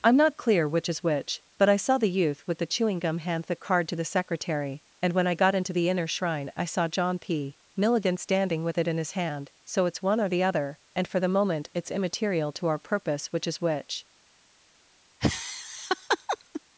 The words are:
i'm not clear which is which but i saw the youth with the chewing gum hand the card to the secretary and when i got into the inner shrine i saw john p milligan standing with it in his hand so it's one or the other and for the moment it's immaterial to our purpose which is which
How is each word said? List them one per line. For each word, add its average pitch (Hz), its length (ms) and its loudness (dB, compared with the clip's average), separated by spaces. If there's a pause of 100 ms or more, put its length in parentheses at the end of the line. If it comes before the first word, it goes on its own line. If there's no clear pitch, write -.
i'm 240 140 6
not 302 200 4
clear 180 300 2
which 160 220 0
is 165 140 -6
which 151 400 -2 (160)
but 196 100 6
i 202 80 6
saw 262 220 2
the 220 100 2
youth 175 380 0
with 175 100 -2
the 170 80 -2
chewing 208 320 0
gum 165 220 -2
hand 165 240 -2
the 175 120 -2
card 175 340 0
to - 60 -4
the 165 100 -2
secretary 151 800 -2 (160)
and 175 140 0
when 180 140 4
i 180 80 2
got 190 180 4
into 185 200 -2
the 175 160 2
inner 180 180 0
shrine 156 500 -4
i 170 80 -2
saw 170 220 -2
john 180 320 -2
p 147 400 -4 (160)
milligan 196 420 2
standing 185 460 0
with 165 160 0
it 165 80 2
in 165 100 0
his 160 140 -4
hand 147 400 -4 (120)
so - 220 0
it's 175 160 -4
one 202 180 2
or 208 80 0
the 180 140 0
other 156 380 0 (160)
and 180 120 0
for 190 120 -2
the 180 100 2
moment 185 460 0
it's - 160 -4
immaterial 180 600 -2
to - 140 -4
our 151 120 0
purpose 160 480 -4
which - 180 -4
is 160 160 -4
which - 460 -4 (2750)